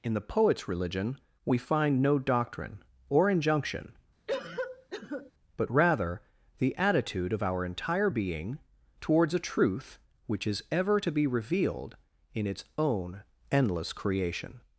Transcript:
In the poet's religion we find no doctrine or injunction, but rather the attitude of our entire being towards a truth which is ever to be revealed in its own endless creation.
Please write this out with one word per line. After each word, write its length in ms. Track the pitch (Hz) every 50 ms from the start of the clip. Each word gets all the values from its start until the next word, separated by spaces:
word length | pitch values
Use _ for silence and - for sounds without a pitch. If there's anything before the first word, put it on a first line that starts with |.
| -
In 120 | 120 110
the 120 | 104 101
poet's 400 | - - 214 220 202 135 - -
religion 520 | - 92 87 90 87 90 92 98 117 135 - _ _ _ _ _
we 140 | - 131 120
find 420 | - - 160 151 151 147 139 127
no 160 | 135 139 147
doctrine 680 | 143 123 - 127 120 120 - - - 80 - 107 - - _ _ _ _
or 220 | - 139 147 185 202
injunction, 640 | 196 170 147 156 156 151 139 - - - - - - - _ _ _ _ _ - 539 - - - - - 523 508 - - - _ - - 214 - 294 254 - - _ _ _ _ _
but 160 | - 113 -
rather 500 | 117 143 170 175 160 110 90 85 87 - - _ _ _ _ _ _
the 180 | - 131 135 -
attitude 560 | - 185 202 190 - - - - 95 90 90
of 100 | 107 98
our 220 | 104 92 92 90 90
entire 460 | 90 90 - - - 170 190 208 202
being 500 | 127 120 101 90 82 76 80 101 135 - - _ _ _ _ _ _ -
towards 340 | - - 156 160 170 151 170
a 60 | 175
truth 580 | - - - - 180 107 92 139 - - - - _ _ _ _ _
which 220 | - 107 98 - 110
is 160 | 104 - - _
ever 280 | 151 170 185 202 208 202
to 140 | 202 175
be 140 | 147 151 151
revealed 680 | 139 123 117 110 113 165 202 175 104 82 65 69 - - _ _ _ _ _ _ _ -
in 120 | 110 104
its 180 | 98 98 - - _ _ -
own 460 | 156 147 117 98 87 87 90 101 - _ _ _ _ -
endless 400 | - 139 135 104 90 85 82 -
creation. 680 | - - - 104 95 95 92 85 85 - - 92 98 120 - _ _